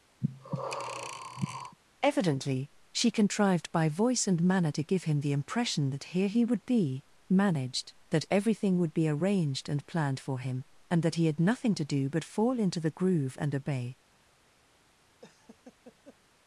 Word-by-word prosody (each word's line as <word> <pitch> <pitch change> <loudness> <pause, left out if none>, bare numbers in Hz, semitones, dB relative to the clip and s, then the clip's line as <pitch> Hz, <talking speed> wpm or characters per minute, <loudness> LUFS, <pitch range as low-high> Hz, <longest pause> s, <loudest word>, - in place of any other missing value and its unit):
Evidently, 145 - +1 0.2
she 240 - +4
contrived 200 -5 +2
by 160 -2 +3
voice 220 +7 +2
and 175 -3 +2
manner 180 -4 +4
to 155 0 -3
give 185 +1 -1
him 150 -3 +1
the 145 -1 -1
impression 145 - 0
that 140 +1 -7
here 185 +4 0
he 235 +4 +3
would 235 -5 0
be 155 - +1 0.2
"managed," 170 -10 +1 0.2
that 155 -3 +2
everything 200 -1 +2
would 170 -3 0
be 160 -2 +2
arranged 155 -3 0
and 145 -1 -3
planned 140 -6 -1
for 135 -3 -5
him, 130 0 -5 0.3
and 170 -2 +4
that 165 -1 +1
he 165 -1 +3
had 155 0 0
nothing 225 +4 +3
to 160 -3 -3
do 140 -1 -1
but 155 +2 -2
fall 230 +8 0
into 180 -4 +1
the 160 -2 -1
groove 160 -7 0
and 145 -2 -2
obey. 130 -3 -4
165 Hz, 150 wpm, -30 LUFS, 140-195 Hz, 0.3 s, she